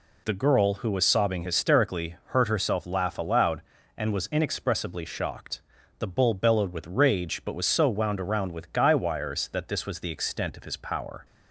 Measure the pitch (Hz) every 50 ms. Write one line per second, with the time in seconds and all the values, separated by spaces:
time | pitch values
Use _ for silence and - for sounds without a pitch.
0 | _ _ _ _ _ - 101 98 127 143 143 113 101 101 98 - - 113 101 95
1 | - - - 113 101 95 92 87 85 90 85 - - - 151 127 107 - 95 85
2 | 85 82 85 - _ - - 131 123 107 107 98 - - 98 90 - 90 90 95
3 | 92 90 - - 82 85 110 123 104 85 80 80 - _ _ _ _ _ _ -
4 | 110 110 104 98 - - - 151 160 135 - - _ 127 117 - - 95 92 90
5 | 80 - - - 92 78 60 60 - - - - _ _ _ _ _ _ _ _
6 | - 98 87 - 127 120 107 95 - 117 113 107 101 90 87 82 - 82 90 117
7 | 143 139 107 92 90 85 - - _ - 76 82 - - - - 160 131 104 101
8 | 107 107 104 95 90 87 107 107 98 92 82 82 82 - - 123 127 147 156 127
9 | 90 85 80 76 73 71 71 - - - - 92 85 - 104 92 - - 87 -
10 | - 85 82 - - - - - 95 85 - - - 80 73 - - - 82 76
11 | 60 50 - - - _ _ _ _ _